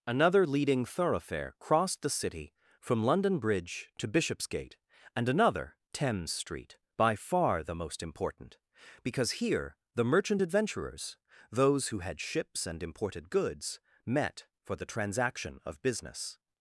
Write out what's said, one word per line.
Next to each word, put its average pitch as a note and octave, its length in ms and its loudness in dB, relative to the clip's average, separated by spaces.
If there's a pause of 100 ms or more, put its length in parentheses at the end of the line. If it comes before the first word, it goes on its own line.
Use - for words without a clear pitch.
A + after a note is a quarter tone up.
Another E3+ 400 6
leading C#3 360 2
thoroughfare F#2 760 -2
crossed F3 420 2
the D3 80 -2
City D#2+ 440 -6 (260)
from A2+ 240 0
London F#3+ 340 2
Bridge G#2 600 -2
to A2+ 100 -4
Bishopsgate, F2 720 -2 (360)
and A#2+ 140 0
another, B2+ 480 2 (160)
Thames G2+ 400 -2
Street, - 460 -8 (180)
by A2+ 200 4
far B2+ 460 0
the E2+ 140 -6
most E2 260 -6
important, - 560 -8 (460)
because B2 380 -2
here G#2 340 -2 (200)
the A#2+ 100 2
merchant G3 360 4
adventurers F#3 760 -2 (320)
those C3+ 380 4
who G#2+ 120 -4
had E2+ 220 -6
ships - 460 -4
and E2 160 -6
imported E2+ 480 -6
goods F#2+ 480 -2 (260)
met A#2+ 420 -2 (160)
for G2 120 -4
the E2+ 100 -8
transaction G2+ 800 -4
of D#2 160 -10
business. - 560 -6 (240)